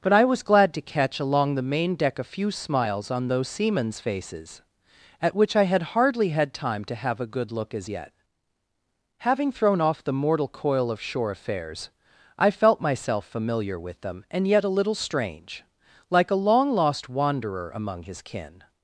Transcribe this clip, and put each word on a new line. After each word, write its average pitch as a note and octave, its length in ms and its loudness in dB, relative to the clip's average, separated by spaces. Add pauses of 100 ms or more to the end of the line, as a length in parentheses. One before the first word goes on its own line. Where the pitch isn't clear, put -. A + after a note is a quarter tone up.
But F#3+ 120 4
I G#3+ 100 8
was B3+ 180 2
glad G3+ 320 6
to D3 80 -6
catch - 380 0
along C#3+ 340 2
the C3 160 -2
main E3 260 0
deck D3 220 0
a B2+ 60 -6
few G3 260 -4
smiles A#2 600 -2
on B2+ 160 -2
those B2+ 200 0
seamen's E3+ 540 -2
faces F2+ 640 -8 (580)
at E3+ 160 -2
which G#3 220 2
I G#3 60 6
had F3+ 340 0
hardly A#3+ 320 2
had D3+ 240 0
time G#2+ 320 -4
to B2 100 -8
have A2+ 240 -4
a B2 80 -6
good A2+ 240 -6
look A2 220 -6
as G#2 160 -8
yet. F#2 260 -10 (1040)
Having C4 340 0
thrown G3+ 280 2
off D#3 220 0
the C3+ 100 -2
mortal D3 360 0
coil C3 420 -2
of G#2+ 100 -6
shore A2+ 300 -4
affairs, F2 580 -8 (480)
I G3+ 140 4
felt G#3+ 300 2
myself B2 440 -2
familiar A2 540 -4
with F2 220 -12
them F#2+ 280 -10
and F#3+ 200 -2
yet G3+ 160 4
a F#3+ 100 -2
little G3+ 220 0
strange, F2 680 -6 (480)
like F3+ 220 4
a G3 120 0
long B3 280 4
lost D#3 360 0
wanderer B2 640 -2
among G2 320 -6
his F2+ 180 -12
kin. E2+ 440 -14 (200)